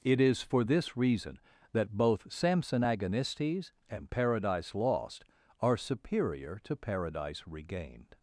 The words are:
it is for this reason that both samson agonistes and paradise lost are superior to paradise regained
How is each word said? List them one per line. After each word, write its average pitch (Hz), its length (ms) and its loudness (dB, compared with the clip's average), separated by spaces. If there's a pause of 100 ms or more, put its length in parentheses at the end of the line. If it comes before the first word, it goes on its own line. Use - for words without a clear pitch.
it 127 180 4
is 131 220 6
for 123 220 2
this 143 340 0
reason 120 440 0 (320)
that 107 200 0
both 110 400 2
samson 170 500 0
agonistes 120 920 -2 (160)
and 71 220 -10
paradise 104 640 0
lost 107 500 -2 (360)
are 120 160 4
superior 95 880 -4
to 151 120 -4
paradise 80 720 -4
regained 78 760 -12